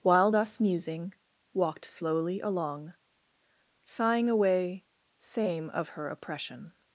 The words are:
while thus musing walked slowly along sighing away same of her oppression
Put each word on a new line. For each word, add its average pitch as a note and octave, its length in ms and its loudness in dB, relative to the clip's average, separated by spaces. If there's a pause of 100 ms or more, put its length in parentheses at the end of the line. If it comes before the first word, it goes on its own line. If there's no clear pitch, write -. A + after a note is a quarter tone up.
while F#3 300 6
thus G#3+ 340 0
musing E3+ 540 0 (380)
walked E3+ 320 -2
slowly E3 560 -2
along D#3+ 520 -4 (920)
sighing A#3 460 2
away F#3 540 2 (340)
same E3 520 -2
of D#3+ 200 -4
her D3 200 -8
oppression C#3+ 640 -10 (200)